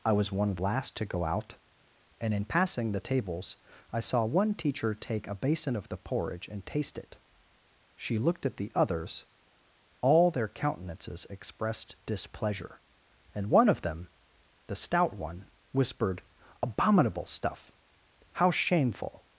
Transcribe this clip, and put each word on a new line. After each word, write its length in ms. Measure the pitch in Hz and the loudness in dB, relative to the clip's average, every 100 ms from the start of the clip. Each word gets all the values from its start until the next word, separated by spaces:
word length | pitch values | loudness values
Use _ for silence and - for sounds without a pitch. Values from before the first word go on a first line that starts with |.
I 100 | 113 | 2
was 180 | 104 101 | 2 2
one 180 | 98 104 | 2 0
of 80 | 90 | 2
last 380 | 95 120 - - | 0 0 -4 -6
to 100 | 101 | -4
go 180 | 90 | -2
out, 320 | 80 90 - - _ _ _ _ _ _ | 0 -2 -4 -20 _ _ _ _ _ _
and 120 | 113 | -2
in 120 | 104 | -2
passing 480 | 101 170 185 - 117 | 0 0 2 0 0
the 80 | 98 | -2
tables, 560 | - 131 98 85 - - - - - | 0 -2 0 -6 -6 -12 -18 -20 -6
I 80 | 117 | -2
saw 240 | - 123 | 0 0
one 300 | 113 156 214 | 2 2 0
teacher 400 | 208 147 - 113 | 0 -2 0 -2
take 320 | 104 - 110 - | -2 -4 -4 -4
a 80 | |
basin 400 | 101 135 160 - | -2 0 0 0
of 140 | 117 - | -4 -4
the 80 | 101 | -10
porridge 520 | - 123 85 90 - | -4 -2 -2 -6 -8
and 160 | 104 | -10
taste 320 | - 147 147 - | -4 -4 -4 -6
it; 200 | - - _ _ _ _ _ _ _ - | -14 -20 _ _ _ _ _ _ _ -12
she 200 | - 110 | -2 2
looked 300 | 135 175 131 | 2 0 -4
at 100 | - | -4
the 140 | 101 | -4
others; 520 | - 139 85 82 - - _ _ _ _ _ _ _ | 0 2 0 -4 -10 -14 _ _ _ _ _ _ _
all 300 | 127 160 175 | 4 6 4
their 180 | 143 107 | 2 -4
countenances 760 | - 147 - 90 82 - 85 - | -2 -4 -4 -8 -8 -8 -6 -8
expressed 680 | 98 - - 110 110 - - - | -8 -10 -4 -4 -4 -8 -12 -6
displeasure, 760 | 104 - - 107 95 - - _ _ _ _ _ | -4 -4 -4 -2 -2 -8 -16 _ _ _ _ _
and 160 | 101 101 | -6 4
one 180 | 170 240 | 6 6
of 140 | 147 | 4
them, 280 | - 80 90 _ _ _ _ _ - | -2 -6 -12 _ _ _ _ _ -8
the 80 | 101 | -6
stout 380 | - 175 170 | 0 2 2
one, 320 | 107 80 87 101 _ _ | 0 -8 -8 -14 _ _
whispered, 500 | 131 131 - 101 90 - _ - - | 0 0 2 0 0 -10 _ -20 -6
"Abominable 640 | 123 - 196 202 120 85 - | -4 0 4 6 4 0 -6
stuff! 460 | - - - - _ _ _ _ _ - | -2 -4 -4 -20 _ _ _ _ _ -14
How 180 | - 180 | 2 2
shameful!" 720 | 160 - 175 127 - - - _ | 2 2 4 2 0 -8 -10 _